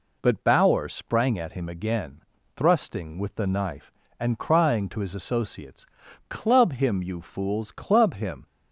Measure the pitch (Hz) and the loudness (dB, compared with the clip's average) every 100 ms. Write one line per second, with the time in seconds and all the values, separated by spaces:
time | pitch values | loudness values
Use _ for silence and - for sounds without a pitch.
0 | _ _ 123 113 120 135 190 107 76 - | _ _ 0 2 2 4 4 2 -2 -10
1 | - 117 131 98 80 92 85 87 107 113 | -2 0 2 0 -4 -6 -6 -4 -2 -2
2 | 76 71 _ _ _ - 151 175 - - | -4 -14 _ _ _ 0 2 2 -2 -8
3 | 80 80 101 - 98 95 95 73 - _ | -8 -6 -6 -2 -2 0 -2 -6 -16 _
4 | _ _ 120 117 - 165 160 113 98 107 | _ _ -4 -4 2 2 4 0 -2 -4
5 | 98 98 - 120 107 - 69 - - _ | -6 -6 -4 -2 -2 -8 -16 -18 -20 _
6 | - - _ - 220 254 214 123 131 95 | -20 -20 _ -6 2 4 4 2 0 0
7 | 90 87 - - 98 107 110 - - 214 | -2 -6 -8 -4 -2 -2 -4 -12 2 4
8 | 214 101 101 69 - _ _ | 4 0 -6 -6 -14 _ _